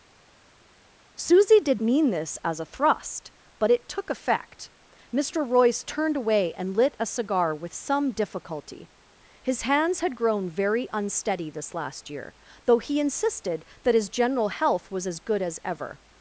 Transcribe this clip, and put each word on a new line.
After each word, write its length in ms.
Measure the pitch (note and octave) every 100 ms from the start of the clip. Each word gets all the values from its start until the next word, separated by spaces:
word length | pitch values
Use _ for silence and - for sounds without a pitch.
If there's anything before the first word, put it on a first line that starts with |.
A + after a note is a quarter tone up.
| _ _ _ _ _ _ _ _ _ _ _ -
Susie 440 | - F4+ G4+ G#4+
did 200 | C#4+ A3
mean 300 | A3 C4+ D4
this 300 | F3 D#3 -
as 140 | E3+ D#3+
a 80 | D#3+
thrust, 640 | - D4 - - - - _ _ _
but 100 | G#3+
it 180 | A#3+ -
took 220 | - -
effect. 640 | - - G#3+ - - - _ _ - -
Mister 320 | A#3+ C#4+ E4
Royce 400 | B3+ B3 B3 -
turned 320 | - - D#4 D4
away 360 | A3 G#3+ F3 -
and 180 | F#3 F#3+
lit 200 | B3+ -
a 80 | A3+
cigar 480 | - G#3 F#3+ E3+
with 180 | D3+ E3+
some 380 | - - C#4+ C#4+
difficulty. 800 | G#3+ G#3 F3+ - D3+ - - E3 _ _ _ - -
His 220 | - B3+
hands 380 | A#3 C#4+ D#4+ F4+
had 160 | E4+ A#3
grown 340 | A#3 G#3 F#3
very 380 | D#3+ G3 A3+ B3+
unsteady 580 | G#3+ G3+ - - F#3 D#3+
this 220 | D#3 -
last 380 | E3+ C#3 - -
year, 240 | D3 - - - - -
though 140 | A#3
he 180 | - C#4+
insisted 680 | D4 - A4 - F#3+ D#3+ - -
that 100 | B3
his 160 | A3+ G3
general 380 | - B3 C4+ G#3
health 420 | - D#4 F#3 -
was 160 | F#3+ F#3
as 140 | E3
good 220 | - G#3
as 180 | F3+ D#3+
ever. 360 | - E3 C3 - _ _